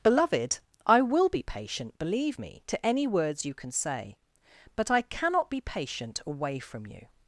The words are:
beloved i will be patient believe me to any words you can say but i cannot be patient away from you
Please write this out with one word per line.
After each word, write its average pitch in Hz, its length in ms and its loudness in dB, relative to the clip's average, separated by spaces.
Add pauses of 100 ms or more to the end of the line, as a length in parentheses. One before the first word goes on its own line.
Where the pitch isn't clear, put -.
beloved 226 540 4 (300)
i 240 160 8
will 320 260 4
be 240 140 -2
patient - 560 -8
believe 233 420 -2
me - 280 -12
to - 200 -4
any 262 180 2
words 160 400 0
you 143 80 -4
can 127 200 -12
say 113 420 -6 (640)
but 220 140 -2
i 247 100 6
cannot 339 500 0
be 175 80 -4
patient - 680 -8
away 139 360 -4
from 107 260 -12
you - 220 -16 (180)